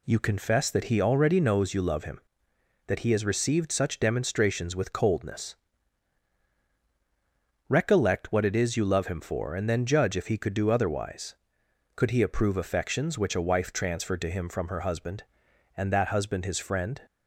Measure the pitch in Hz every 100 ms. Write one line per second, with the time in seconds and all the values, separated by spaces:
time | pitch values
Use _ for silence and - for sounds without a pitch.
0 | - 113 - 101 - 113 - - - 110
1 | 95 139 151 185 135 101 95 98 90 76
2 | 80 60 _ _ _ _ _ _ - 98
3 | 117 107 104 - - 160 160 - 139 -
4 | 110 120 123 - 104 - 85 92 92 -
5 | 113 80 - - - - _ _ _ _
6 | _ _ _ _ _ _ _ _ _ _
7 | _ _ _ _ _ _ _ 139 - 202
8 | 104 92 - 107 104 113 120 117 98 95
9 | 95 82 - 64 53 87 110 117 123 151
10 | 110 90 - 110 107 101 104 117 95 69
11 | 55 - - - _ _ _ _ _ -
12 | 110 120 98 - 107 95 85 90 - -
13 | 156 139 98 92 85 90 90 - 92 85
14 | - 90 82 92 87 - 90 90 92 85
15 | 85 101 - _ _ _ _ - 98 98
16 | 92 104 101 95 92 85 - 95 90 139
17 | - _